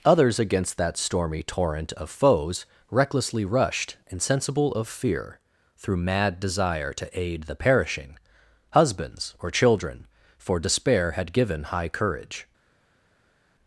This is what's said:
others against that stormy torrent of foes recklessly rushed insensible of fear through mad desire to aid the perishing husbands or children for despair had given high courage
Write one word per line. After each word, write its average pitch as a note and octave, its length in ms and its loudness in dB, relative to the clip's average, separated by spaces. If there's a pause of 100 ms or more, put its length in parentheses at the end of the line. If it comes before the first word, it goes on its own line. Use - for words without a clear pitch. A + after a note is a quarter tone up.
others D3+ 360 6
against F#2+ 380 0
that E2+ 200 0
stormy E2 460 -2
torrent D#2+ 500 -2
of - 160 -10
foes F#2 560 2 (240)
recklessly A#2+ 560 0
rushed G#2 520 -2 (100)
insensible C#3 680 -2
of A2 140 -2
fear D2 520 -4 (380)
through F#2+ 200 -2
mad F#2 420 0
desire F2 540 -2
to - 260 -8
aid E2+ 240 -4
the D2+ 120 -8
perishing E2 640 0 (540)
husbands F#2+ 680 2
or F2 120 -6
children F2 560 2 (300)
for F2+ 220 -2
despair F2 520 2
had F2 220 -6
given G2 300 0
high E2+ 260 -4
courage - 580 -6 (1200)